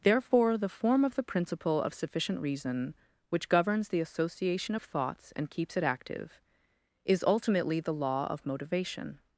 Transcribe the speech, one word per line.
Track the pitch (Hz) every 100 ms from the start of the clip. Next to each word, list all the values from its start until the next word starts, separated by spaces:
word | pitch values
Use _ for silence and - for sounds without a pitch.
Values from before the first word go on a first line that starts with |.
Therefore | 196 233 - 247 226 226
the | 196
form | - 226 269
of | 269
the | 262
principle | 247 180 175 165 165 156
of | -
sufficient | - 160 165 - -
reason | 147 139 131 127 131 - _ _ _
which | 170 -
governs | 175 180 214 214
the | 170
association | 160 - 165 - 185 185 -
of | 214
thoughts | - 151 131 - -
and | - 147
keeps | - 165 185
it |
active | 151 127 - - - - _ _ _ _ _ _
is | - 190
ultimately | - 214 - 190 156 160
the | 160
law | 156 139 131 147
of | 156
motivation. | 139 135 143 180 185 - - 143 _